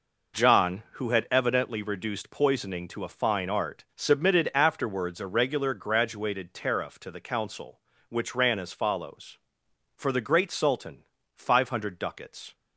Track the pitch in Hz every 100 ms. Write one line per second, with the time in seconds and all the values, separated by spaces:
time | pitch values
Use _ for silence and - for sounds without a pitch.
0 | _ _ _ - 123 113 90 98 - -
1 | 120 117 - 131 123 127 127 110 104 98
2 | 107 101 - - 143 135 98 90 87 -
3 | 90 - 117 101 90 101 78 - _ -
4 | - 139 175 180 147 139 156 - 117 95
5 | 90 90 98 107 131 143 135 113 104 110
6 | 117 104 107 98 87 - 135 110 73 -
7 | 92 87 - 120 107 - 65 _ _ _
8 | _ 117 113 123 127 104 90 - 110 95
9 | 76 - - - _ _ _ _ _ _
10 | 143 127 113 165 196 - 151 123 92 69
11 | _ _ _ _ - 123 131 120 104 87
12 | 90 - - - - _ _